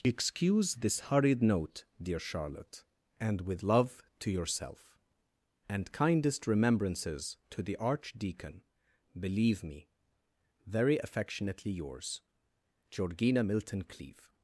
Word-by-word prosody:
Excuse 180 - +3
this 110 -2 +1
hurried 140 -3 +4
note, 95 -9 +2 0.2
dear 85 -1 -3
Charlotte, 75 -3 -8 0.3
and 105 -4 -1
with 90 -1 -5
love 120 +5 +4 0.2
to 105 - -2
yourself 90 -4 -4 0.7
and 100 -3 -4
kindest 150 -4 +3
remembrances 110 -4 +2
to - - -6
the 100 - -4
Archdeacon, 120 - -4 0.5
"Believe 100 +3 +1
me, 75 -4 -13 0.8
very 120 +9 +3
affectionately 100 -2 -4
yours, 70 -8 -7 0.7
"GEORGINA 115 +8 +2
MILTON 100 -1 -2
CLEAVE. 70 -5 -17
105 Hz, 105 wpm, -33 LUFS, 90-125 Hz, 0.8 s, hurried